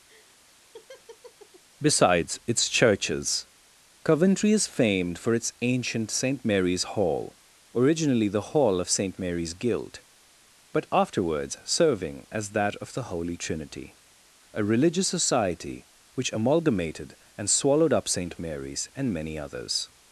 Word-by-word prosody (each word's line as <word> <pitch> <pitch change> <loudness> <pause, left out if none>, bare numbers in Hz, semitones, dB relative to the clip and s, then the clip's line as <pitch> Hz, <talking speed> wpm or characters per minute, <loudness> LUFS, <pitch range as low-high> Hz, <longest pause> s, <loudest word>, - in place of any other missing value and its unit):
Besides 90 - +4
its - - +2
churches, 70 - +2 0.6
Coventry 185 +6 +4
is 215 -3 +4
famed 90 -5 0
for 115 +6 -1
its 115 -1 -1
ancient 120 -3 -1
"Saint 130 0 -1
Mary's 90 -4 +1
Hall," - - -3 0.4
originally 130 -4 +3
the 105 0 -3
hall 95 - +3
of 90 - -7
Saint 95 -1 +1
Mary's 85 -3 -5
Guild, 110 +6 -4 0.7
but 155 - -1
afterwards 80 - 0
serving 70 -2 +1
as 105 -1 -5
that 105 -1 -1
of - - -13
the - - -5
Holy 85 0 -7
Trinity, 80 -5 -8 0.6
a 105 - -2
religious 165 - +3
society 155 - 0 0.3
which 130 0 -2
amalgamated 110 - 0 0.2
and 105 - -7
swallowed 145 +9 +5
up - - 0
Saint 90 -3 -2
Mary's 70 -4 -6
and 135 -2 -2
many 80 -1 -7
others. 70 -2 -4
105 Hz, 120 wpm, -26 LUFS, 85-140 Hz, 0.7 s, swallowed